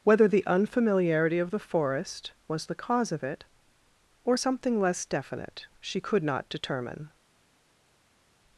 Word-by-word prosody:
Whether 220 +1 +8
the 200 -2 +3
unfamiliarity 180 -5 +3
of 175 0 -1
the 215 - -2
forest 155 -4 -3 0.2
was 160 0 -4
the 170 - -7
cause 240 +1 0
of 155 -4 -5
it, 135 +5 -6 0.8
or 250 0 +4
something 255 -3 0
less 180 -1 +1
definite, 430 - -7
she 190 - -4
could 205 -1 +1
not 145 -4 -2
determine. 150 0 -6
180 Hz, 135 wpm, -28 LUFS, 155-220 Hz, 0.8 s, Whether